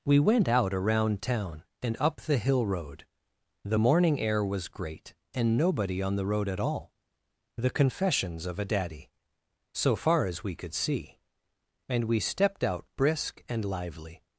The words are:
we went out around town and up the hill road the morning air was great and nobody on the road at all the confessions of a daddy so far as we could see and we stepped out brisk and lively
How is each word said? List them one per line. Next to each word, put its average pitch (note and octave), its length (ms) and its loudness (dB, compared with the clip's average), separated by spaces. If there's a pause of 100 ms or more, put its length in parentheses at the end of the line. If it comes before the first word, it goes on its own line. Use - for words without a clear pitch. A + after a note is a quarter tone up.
we C#3+ 140 4
went F3 320 4
out A2+ 240 2
around G#2+ 480 2
town F#2+ 400 -2 (220)
and A2+ 160 -2
up D3+ 220 0
the C#3+ 180 0
hill B2 260 2
road E2 400 -4 (580)
the G#2 140 0
morning D3 420 4
air A2 280 0
was G2 240 -4
great D#2+ 440 -10 (200)
and A#2 240 2
nobody G#2+ 440 0
on G2 140 0
the G2 100 0
road G#2 220 0
at F#2 120 -2
all C3+ 340 -4 (640)
the A#2+ 120 0
confessions A#2+ 760 0
of F2 120 -4
a G2+ 60 -4
daddy F2+ 460 -4 (600)
so C3 220 0
far D3+ 320 2
as F2+ 160 -6
we F2+ 140 -4
could - 180 -10
see - 460 -6 (680)
and A#2+ 180 0
we A2+ 120 2
stepped - 460 0
out F#2 220 -2 (100)
brisk - 520 -2
and A#2 160 -2
lively E2+ 560 -6 (180)